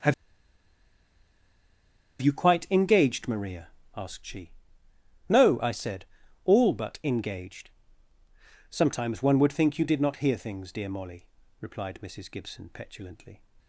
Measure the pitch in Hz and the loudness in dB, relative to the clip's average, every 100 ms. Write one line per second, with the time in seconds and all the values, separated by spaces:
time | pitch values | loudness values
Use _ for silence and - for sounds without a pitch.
0 | 151 - _ _ _ _ _ _ _ _ | 0 -2 _ _ _ _ _ _ _ _
1 | _ _ _ _ _ _ _ _ _ _ | _ _ _ _ _ _ _ _ _ _
2 | _ - 135 139 180 175 - 190 190 208 | _ 0 0 4 4 4 4 2 6 6
3 | 139 - - 110 98 90 - - - - | 6 2 -4 -4 -4 -8 -14 -20 -16 -12
4 | 92 - - 101 85 - _ - _ _ | -10 -12 -12 -14 -14 -20 _ -20 _ _
5 | _ _ - 220 240 127 120 113 113 95 | _ _ 2 6 6 4 -2 -4 -8 -10
6 | - - - _ - 214 233 113 110 - | -14 -20 -20 _ 2 4 4 0 -6 -4
7 | 151 120 107 95 92 - - _ _ - | -2 -2 -2 -8 -12 -16 -20 _ _ -20
8 | _ _ _ _ - - _ - 156 - | _ _ _ _ -20 -20 _ -2 0 0
9 | 117 110 139 139 143 - 156 - 156 151 | -6 0 2 4 4 2 0 0 -2 0
10 | 143 139 143 113 113 98 92 110 98 98 | 0 0 -2 -2 -6 -10 -10 -8 -6 -8
11 | 92 87 _ _ _ _ 107 - 95 90 | -10 -14 _ _ _ _ -12 -8 -8 -10
12 | 95 - 98 101 92 - 95 - - - | -14 -14 -12 -12 -12 -16 -16 -14 -14 -14
13 | 90 - - - _ _ | -16 -16 -20 -20 _ _